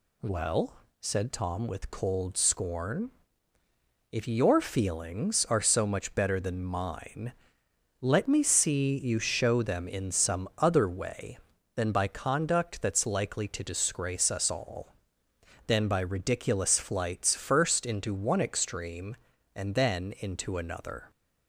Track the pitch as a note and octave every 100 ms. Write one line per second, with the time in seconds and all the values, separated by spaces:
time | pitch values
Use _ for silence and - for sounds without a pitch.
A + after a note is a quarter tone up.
0 | _ _ A2 F2 E2 F#2+ B3 - _ _
1 | - G#2 A2+ - F2+ F2+ A#2 F#2 - -
2 | G2 F#2+ F#2 - - - F#2 E2+ F2+ D3
3 | B3+ _ _ _ _ _ _ _ _ _
4 | _ A2+ A#2+ A2+ D#3 D#4+ - C3+ F#2+ E2
5 | E2 F2+ G3 A3 - A2+ - A#2+ G#2 G2
6 | - - G2 F#2+ F#2 F2+ F#2 F2 F#2 D#2+
7 | - - A#2 - _ _ _ _ _ _
8 | B2+ D#3 C4+ D4+ C#4+ - E3 C#3+ C#3 C#3
9 | C3 A2+ - - B2 A#2+ A2+ F2 F2+ G2
10 | F#2+ - - F#2 F#2+ - E3 E3 G2 F#2
11 | - - - B2+ - _ _ - A2 G2
12 | G2 - C3+ C#3 D#3 E3+ E3+ - G#2 -
13 | A#2+ G2 G#2 - G#2 - G2 - - -
14 | F2+ F#2 - F#2 - - - - - _
15 | _ _ _ _ _ - - A2 G#2+ F#2+
16 | F#2 G2 G#2+ B2 - G2+ F2+ - - G2
17 | F2 F2+ - - - C#3 E3+ - A#2+ G#2
18 | G#2+ G2 G#2+ F#3+ B2 - - F2 E2+ E2+
19 | G2 - _ _ _ - G2 G#2 C3 F2+
20 | F#2 G#2+ G2+ F2 - F2+ E2+ D#2+ F2 A#1+
21 | - _ _ _